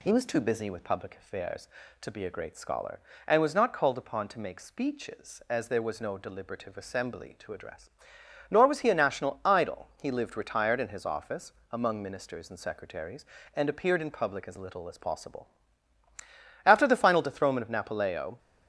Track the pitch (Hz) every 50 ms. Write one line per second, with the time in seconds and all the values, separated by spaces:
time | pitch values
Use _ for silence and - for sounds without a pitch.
0 | - 170 214 254 254 - - 151 110 - - - 107 101 92 85 - - 98 92
1 | - 117 - - - _ - 95 87 - - - - _ - - - - - _
2 | - 87 - 104 95 90 - 87 82 76 _ - - - 69 57 50 - - -
3 | _ - - - - - 156 160 160 151 151 202 226 226 - - 165 139 123 127
4 | - - - 110 104 98 - 117 107 92 90 - - - _ - 247 294 294 294
5 | - - - - - - - - - _ 120 117 113 - 127 117 113 113 104 -
6 | 113 104 98 95 - 110 95 98 92 - 98 - - 98 95 98 - - - 127
7 | 123 123 110 92 - 67 65 _ - - 104 92 - - - - - _ _ _
8 | - - - - - - - - - - 190 214 247 277 294 - - 233 190 160
9 | 147 135 - - 147 139 - - - 190 202 185 151 90 - - - - _ -
10 | - 143 127 123 117 - - 110 104 - - 113 107 110 120 127 123 107 110 92
11 | - - 78 73 - - 139 175 - - _ _ _ _ - 120 120 117 110 107
12 | 101 98 98 95 - - 87 85 82 - 92 90 - 87 80 - - - - 87
13 | 78 85 110 147 - - - - - - _ 151 147 143 147 - - 180 180 170
14 | 156 151 - - 120 104 98 98 - - 87 95 95 92 - 90 85 87 - -
15 | - 87 78 - - - - - - _ _ _ _ _ _ _ _ _ _ _
16 | _ _ _ - - - - - - - - - - 180 214 - 302 247 254 -
17 | - 185 175 170 139 143 - - 151 139 131 123 113 104 117 107 101 - 110 107
18 | 101 95 85 80 67 87 120 - _ _ _ _ _